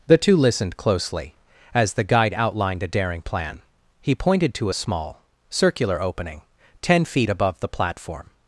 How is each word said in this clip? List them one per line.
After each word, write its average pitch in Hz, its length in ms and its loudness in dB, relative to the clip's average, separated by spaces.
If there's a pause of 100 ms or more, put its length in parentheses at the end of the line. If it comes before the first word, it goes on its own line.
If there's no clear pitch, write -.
The 160 100 8
two 196 180 4
listened 120 420 2
closely 87 580 -2 (380)
as 113 200 2
the 117 100 -2
guide 110 300 2
outlined 98 500 -2
a 92 40 -6
daring 87 340 -2
plan. 82 400 -6 (400)
He 139 140 0
pointed 175 400 0
to 107 140 -2
a 92 60 0
small, - 520 -6 (260)
circular 113 500 0
opening 87 420 -6 (380)
ten 170 240 4
feet 117 240 0
above 95 320 0
the 98 80 -4
platform. 87 640 -6 (160)